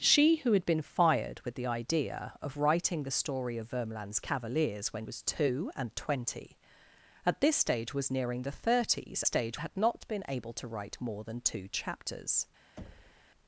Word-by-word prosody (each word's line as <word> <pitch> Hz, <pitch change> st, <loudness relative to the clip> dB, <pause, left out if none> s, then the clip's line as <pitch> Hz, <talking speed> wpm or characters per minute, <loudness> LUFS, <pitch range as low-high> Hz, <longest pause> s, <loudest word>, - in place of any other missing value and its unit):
She 315 Hz, +2 st, +8 dB
who 250 Hz, -7 st, +2 dB
had 195 Hz, -3 st, +4 dB
been 165 Hz, -2 st, +2 dB
fired 165 Hz, +1 st, +2 dB
with 125 Hz, -, -6 dB
the 125 Hz, +1 st, -4 dB
idea 120 Hz, +6 st, -2 dB
of 145 Hz, -2 st, -7 dB
writing 155 Hz, +2 st, +3 dB
the 135 Hz, -, -6 dB
story 125 Hz, -3 st, 0 dB
of 110 Hz, 0 st, -9 dB
Vermland's 110 Hz, -4 st, -3 dB
Cavaliers 120 Hz, -4 st, -1 dB
when 110 Hz, 0 st, -6 dB
was -, -, -8 dB
two 140 Hz, -1 st, 0 dB
and 120 Hz, -5 st, -5 dB
twenty, 130 Hz, -5 st, -3 dB, 0.7 s
at -, -, +1 dB
this 295 Hz, +1 st, +5 dB
stage 115 Hz, +3 st, +1 dB
was 140 Hz, -1 st, 0 dB
nearing 125 Hz, -1 st, -1 dB
the 140 Hz, -, -4 dB
thirties 235 Hz, +9 st, +1 dB
stage 115 Hz, +4 st, +1 dB
had 165 Hz, +3 st, -7 dB
not 225 Hz, +4 st, +1 dB
been 205 Hz, -3 st, -4 dB
able 120 Hz, -4 st, -5 dB
to -, -, -6 dB
write 105 Hz, -3 st, -7 dB
more 110 Hz, -4 st, -5 dB
than 115 Hz, +2 st, -8 dB
two 95 Hz, -5 st, 0 dB
chapters. -, -, -1 dB
130 Hz, 170 wpm, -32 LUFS, 115-160 Hz, 0.7 s, She